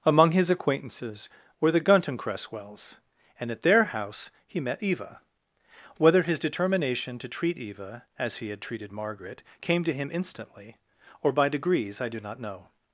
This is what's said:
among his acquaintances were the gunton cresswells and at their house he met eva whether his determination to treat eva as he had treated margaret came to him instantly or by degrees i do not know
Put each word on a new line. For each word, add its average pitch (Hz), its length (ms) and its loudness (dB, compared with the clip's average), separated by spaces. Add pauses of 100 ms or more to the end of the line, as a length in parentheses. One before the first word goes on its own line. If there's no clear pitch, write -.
among 156 280 8
his 175 180 2
acquaintances 135 800 -4 (300)
were 156 120 4
the 165 80 4
gunton 175 380 4
cresswells 104 800 -8 (420)
and 117 120 -6
at 113 100 -8
their 214 240 6
house 107 460 -8 (160)
he - 120 -6
met 131 220 -4
eva - 400 -4 (760)
whether 165 260 8
his 160 160 -2
determination 151 800 -2
to - 80 -12
treat 170 320 -4
eva 104 460 -12 (120)
as 120 200 -2
he 113 120 -8
had 104 120 -8
treated 104 300 -10
margaret 107 520 -10 (160)
came 175 240 0
to 160 100 0
him 139 180 -6
instantly 117 680 -8 (440)
or 139 120 2
by 143 160 2
degrees 143 500 -2
i 123 80 -4
do 113 120 -8
not 104 200 -10
know 98 300 -10 (240)